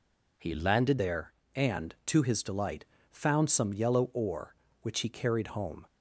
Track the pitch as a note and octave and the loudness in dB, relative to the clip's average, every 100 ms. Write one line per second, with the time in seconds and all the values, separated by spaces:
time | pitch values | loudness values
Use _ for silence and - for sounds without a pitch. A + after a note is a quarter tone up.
0 | _ _ _ _ E2+ D2+ F2+ G#2+ B2+ C#3+ | _ _ _ _ -6 -2 2 4 4 2
1 | F#2 E2+ - _ _ - C3+ F2 E2 - | 0 -2 -6 _ _ -2 -2 -2 -6 -8
2 | - D#3+ C3 A2 - G2 G2 D2+ - _ | 0 2 2 -2 -2 -2 -4 -6 -12 _
3 | _ - D3+ D3+ D#3 - G#2+ G2+ A#2 B2 | _ -4 0 2 2 2 0 0 2 2
4 | B2+ B2 G#2+ D#2+ - _ _ _ A2+ - | 2 -2 -2 -4 -8 _ _ _ -6 -4
5 | A2+ - B2 A#2 G2+ G#2+ F2+ D2+ - _ | -6 -2 0 0 -2 -6 -6 -8 -16 _